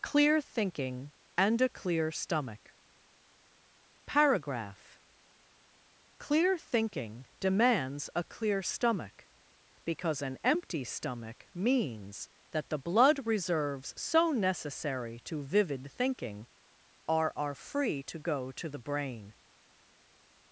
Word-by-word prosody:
Clear 295 +1 +5
Thinking 145 - -3 0.3
and 215 +6 +4
a 255 - +5
Clear 165 -7 -1
Stomach 145 -8 -4 1.3
paragraph 140 - +1 1.2
Clear 345 +6 +3
thinking 135 - -3
demands 190 - +3
a 175 - +1
clear 205 0 -1
stomach 190 - -1 0.6
because 160 -3 -2
an 130 -1 -5
empty 295 - +1
stomach 115 -1 -6
means 155 - -1 0.2
that 155 -2 -3
the 155 - -1
blood 240 - +5
reserves 155 -10 0
so 325 0 +4
necessary 145 - -2
to 155 +3 -5
vivid 140 -4 +1
thinking 125 - -3 0.6
are 160 0 +2
are 145 -1 -3
free 230 - -2
to 165 - -8
go 145 -5 -3
to 160 +5 -6
the 145 - -8
brain. 125 -6 -5
160 Hz, 100 wpm, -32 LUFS, 130-225 Hz, 1.3 s, Clear